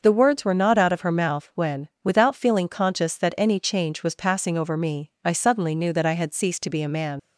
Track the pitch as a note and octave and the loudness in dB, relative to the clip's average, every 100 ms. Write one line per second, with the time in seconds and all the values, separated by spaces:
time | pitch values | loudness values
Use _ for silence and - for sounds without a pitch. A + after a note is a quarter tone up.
0 | A3 G#3+ C4+ C#4+ G3+ F#3 G3+ A3+ F3+ F3 | 4 6 4 4 0 2 4 4 4 2
1 | F3+ E3+ E3 D3 - - E3 C#3 D3 _ | -2 0 -2 -4 -8 -6 -4 -4 -10 _
2 | F#3+ G3 B3 - B3 G#3 F3 - F#3+ F#3 | 0 4 4 2 0 2 -2 -2 -2 0
3 | E3 - F3 - A3 G3 - G3 E3 D#3 | -4 0 -2 0 0 0 -2 -2 -4 -4
4 | E3 - F#3+ F#3+ F#3 E3 D#3+ D#3+ E3 D3 | -6 -2 -2 -2 -2 -2 -2 -2 -2 -4
5 | D3+ _ E3+ E3+ A#3+ A#3 E3 D#3+ E3+ E3 | -10 _ -4 0 0 2 -2 0 0 0
6 | D#3+ E3 D#3+ - F#3 - - D#3 D3 D#3 | 0 0 -4 -2 -4 -4 -6 -4 -4 -4
7 | D#3 C#3 _ | -6 -8 _